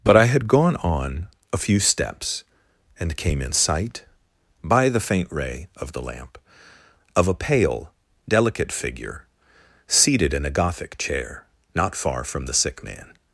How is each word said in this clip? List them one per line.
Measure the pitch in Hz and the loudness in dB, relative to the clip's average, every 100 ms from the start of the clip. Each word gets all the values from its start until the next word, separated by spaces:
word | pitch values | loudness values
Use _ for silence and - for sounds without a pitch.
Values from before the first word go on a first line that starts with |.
But | - 107 | 6 6
I | |
had | 117 135 110 | 6 2 4
gone | 135 175 - | 4 4 2
on | 87 76 67 67 85 _ _ | -2 0 -2 -6 -10 _ _
a | - | -4
few | - 101 | 2 2
steps, | - - 53 - - - _ _ _ _ _ _ | 2 0 -4 -6 -8 -8 _ _ _ _ _ _
and | 85 78 | -8 -2
came | 87 71 | -2 -2
in | 65 | -2
sight, | - - 78 117 - - _ _ _ _ _ | 0 0 0 -4 -10 -20 _ _ _ _ _
by | 80 120 131 | 2 4 4
the | 117 | 0
faint | - 95 87 | 0 0 0
ray | 76 65 62 - | -4 -6 -8 -12
of | - 64 | -10 -8
the | 65 | -6
lamp, | 62 60 62 - _ - - - _ _ _ | -8 -10 -14 -20 _ -20 -20 -20 _ _ _
of | - 90 | 2 2
a | |
pale, | 90 - 139 80 57 - _ _ _ - | 0 2 2 2 0 -10 _ _ _ 2
delicate | 107 117 - - | 4 4 0 -6
figure | - 60 - 52 - _ _ _ _ _ _ _ | -4 -8 -8 -12 -12 _ _ _ _ _ _ _
seated | - - 131 78 | 2 4 4 2
in | 71 | 0
a | 73 | -2
Gothic | 71 87 82 - - | 0 0 -2 -12 -10
chair | - 67 58 - _ _ _ | -6 -6 -6 -14 _ _ _
not | 82 92 | -2 -2
far | - - 64 | -2 -4 -4
from | 62 71 | -6 -8
the | 64 | -2
sick | - - - | -2 -2 -4
man. | 53 50 - _ _ | -14 -14 -18 _ _